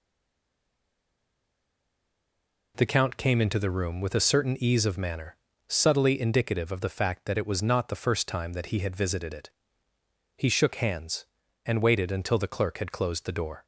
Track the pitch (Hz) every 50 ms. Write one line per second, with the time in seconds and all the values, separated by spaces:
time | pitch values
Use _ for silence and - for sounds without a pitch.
0 | _ _ _ _ _ _ _ _ _ _ _ _ _ _ _ _ _ _ _ _
1 | _ _ _ _ _ _ _ _ _ _ _ _ _ _ _ _ _ _ _ _
2 | _ _ _ _ _ _ _ _ _ _ _ _ _ _ _ - 123 - - 135
3 | 131 131 - - - 135 123 117 110 101 - 104 101 95 90 95 90 85 85 90
4 | 98 92 - 113 - - - 143 135 131 127 - 123 120 123 117 104 110 87 90
5 | 95 87 82 82 80 - - _ _ _ _ _ _ _ - - - 156 143 139
6 | 135 135 139 135 127 113 110 127 117 - 98 87 82 82 95 92 - 98 - -
7 | 107 92 92 - _ - 98 107 98 101 101 90 104 113 123 123 120 - 101 -
8 | - 123 113 - - - - 87 82 85 87 87 85 - - 101 90 98 92 95
9 | 101 90 92 90 85 80 - 76 - - _ _ _ _ _ _ _ _ _ _
10 | _ _ _ _ _ _ _ - - 127 - - 156 135 - - 120 110 90 80
11 | 80 82 - - - _ _ _ _ _ _ _ _ - 113 110 107 117 117 98
12 | 92 87 95 95 92 - 120 104 98 - - - 110 85 - - 98 87 - -
13 | 98 87 85 - _ - 90 87 82 78 73 - _